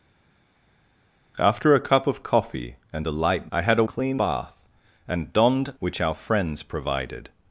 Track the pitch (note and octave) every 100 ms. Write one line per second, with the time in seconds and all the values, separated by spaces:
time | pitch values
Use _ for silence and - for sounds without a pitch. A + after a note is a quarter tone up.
0 | _ _ _ _ _ _ _ _ _ _
1 | _ _ _ - G2 A2+ D3+ C#3 - C3+
2 | C3+ B2 - A#2 - C2 A#1 - _ D#2
3 | D#2 D2+ E2 F#2 - E2 F#2+ A2+ A2+ -
4 | C3+ C3+ F#2+ C2 - _ _ _ _ _
5 | - F2 D2 G#2 A#2+ C3 C3+ - F2+ -
6 | E2 D#2+ - G#2+ E2+ D2+ - D#2+ C#2 C2+
7 | B1+ B1 A1+ _ _